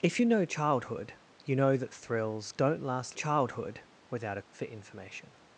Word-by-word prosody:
If 175 +5 +4
you 245 - +6
know 225 -6 +6
childhood 150 -5 -1 0.3
you 135 - 0
know 135 0 +6
that 130 0 -4
thrills 110 -2 -3
don't 140 +5 +2
last 125 -2 -4
childhood 150 -5 -1 0.3
without 110 -5 -5
a - - -5
for - - -7
information. 110 -4 -13
130 Hz, 160 wpm, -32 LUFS, 115-150 Hz, 0.3 s, you